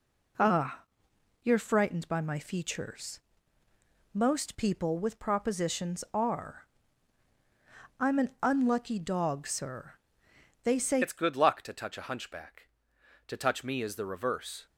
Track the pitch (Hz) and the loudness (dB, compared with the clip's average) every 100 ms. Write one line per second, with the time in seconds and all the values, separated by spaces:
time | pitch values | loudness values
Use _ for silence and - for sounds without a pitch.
0 | _ _ _ - 208 170 135 - _ _ | _ _ _ 4 6 6 2 -8 _ _
1 | _ _ _ _ 233 226 - 214 208 170 | _ _ _ _ 2 2 4 2 4 -2
2 | - 165 156 151 - 180 - - - - | -2 -2 -2 -4 -4 -6 -4 -6 -8 -10
3 | - - _ _ _ _ _ _ _ _ | -12 -14 _ _ _ _ _ _ _ _
4 | _ 202 240 302 - - 214 180 165 165 | _ 2 2 2 -4 -2 -2 0 -2 0
5 | 214 - - 202 226 185 165 - 175 180 | -2 -4 -2 0 0 -2 -2 -2 -4 -6
6 | - 214 233 170 - - - _ _ _ | -4 -2 0 -2 -8 -16 -20 _ _ _
7 | _ _ _ _ _ _ _ - - _ | _ _ _ _ _ _ _ -20 -20 _
8 | 262 277 254 _ 247 277 247 240 240 214 | 2 2 0 _ 2 4 4 2 0 -4
9 | 165 180 170 143 143 - 139 127 - - | -2 0 0 -2 -4 -6 -6 -10 -14 -20
10 | _ _ _ - _ _ - 254 - 262 | _ _ _ -20 _ _ 0 0 2 2
11 | 233 - 165 131 151 - - - 110 - | 0 0 -2 6 6 6 -12 -8 -8 -8
12 | - 127 - 85 76 - _ _ _ _ | -8 -8 -6 -12 -14 -20 _ _ _ _
13 | _ - - 120 135 - 123 131 110 101 | _ -20 -12 -2 0 0 -4 -4 -4 -4
14 | 98 95 127 92 - - - | -6 -2 -2 -2 -6 -14 -16